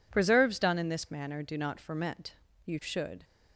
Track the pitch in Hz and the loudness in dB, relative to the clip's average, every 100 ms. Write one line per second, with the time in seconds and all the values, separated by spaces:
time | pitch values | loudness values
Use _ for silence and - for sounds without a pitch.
0 | _ 214 185 240 262 196 185 175 165 165 | _ 2 6 6 6 4 2 2 -2 -4
1 | - 147 143 147 147 156 147 - - 156 | -6 -8 -8 -8 -6 -4 -4 -6 -8 -4
2 | 170 - - - _ _ - 156 - 185 | -4 -6 -14 -20 _ _ -8 -8 -4 -6
3 | 151 90 - _ _ | -6 -10 -18 _ _